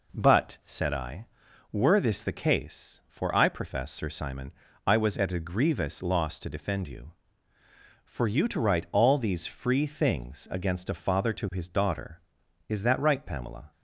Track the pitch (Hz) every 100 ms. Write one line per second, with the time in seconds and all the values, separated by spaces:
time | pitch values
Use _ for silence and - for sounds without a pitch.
0 | _ 110 131 98 - - - - 76 69
1 | 62 80 117 _ _ - _ 104 127 202
2 | 135 104 - - 160 95 73 - - -
3 | _ - 90 101 147 - - 67 65 -
4 | 76 - 71 67 67 - _ _ - 110
5 | 107 98 95 87 80 92 156 123 76 -
6 | 87 92 78 - - - - 98 78 57
7 | 64 - _ _ _ _ _ - - _
8 | _ - 113 113 226 170 107 87 - 101
9 | 120 143 113 90 - - 120 131 147 -
10 | 143 76 60 71 - 92 95 90 - 95
11 | - 95 110 107 101 92 87 98 98 82
12 | 57 - _ _ _ _ - 104 113 131
13 | 151 139 - 69 57 57 73 _